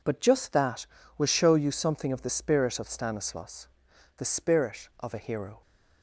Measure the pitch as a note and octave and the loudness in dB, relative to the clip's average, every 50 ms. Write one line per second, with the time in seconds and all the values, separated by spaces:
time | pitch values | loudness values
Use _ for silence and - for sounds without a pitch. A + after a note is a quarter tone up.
0 | _ - C#3 _ - A#3+ C4 C4 - - - D3 C#3 B2+ A2 - - _ _ - | _ -2 -4 _ 4 4 4 4 0 0 2 2 2 2 -2 -8 -14 _ _ -20
1 | - - _ - D3 C#3 - - F3+ E3 E3 D#3 D3 C#3+ C#3 - - E3 D3+ - | -20 -20 _ -2 0 0 2 4 6 6 6 6 4 0 -2 0 -2 -2 -2 0
2 | - C#3 C3 B2 - B2+ - - - - D#3 C#3+ C3 A#2+ - - A2 - - - | -2 -4 -4 -2 -4 -4 -4 -4 0 2 2 2 2 0 -2 -6 -8 -8 -8 -6
3 | B2+ A2+ G#2+ G#2 - - - F2 E2 - - - - _ _ _ _ _ _ _ | -4 -4 -4 -4 -6 -8 -8 -8 -12 -12 -14 -16 -18 _ _ _ _ _ _ _
4 | - _ _ - C3 - - - _ - E3 D#3+ C3+ G#2+ - - - - _ - | -20 _ _ -6 -4 -2 -2 -2 _ 4 4 4 4 0 -6 -12 -18 -20 _ -12
5 | - A#2 - G#2+ - - A#2 G#2+ G2 G2 G#2+ - _ _ _ _ _ _ _ _ | -10 -8 -8 -8 -6 -6 -6 -6 -6 -8 -12 -18 _ _ _ _ _ _ _ _